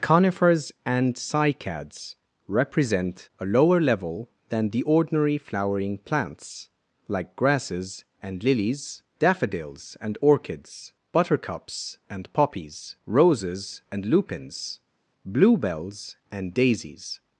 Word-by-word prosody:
Conifers 170 -2 +4
and 125 0 +1
Cycads 125 - -3 0.3
represent 95 - 0
a 95 - -6
lower 165 - +5
level 115 - -1 0.2
than 110 -2 -1
the 115 - 0
ordinary 155 -1 +2
flowering 100 -6 -3
plants 100 - -5 0.4
like - - -5
grasses 95 -9 -1 0.2
and 95 0 -9
lilies, 135 +3 -1 0.2
daffodils 85 - -1
and 105 -1 -5
orchids, 145 -1 +1 0.2
buttercups - - -1
and 95 -2 -11
poppies, 100 - -2
roses 100 - +2
and 100 -1 -6
lupins, 110 - -2 0.4
bluebells 100 - +1 0.2
and 95 -3 -7
daisies. 110 - 0
115 Hz, 95 wpm, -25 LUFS, 95-150 Hz, 0.4 s, lower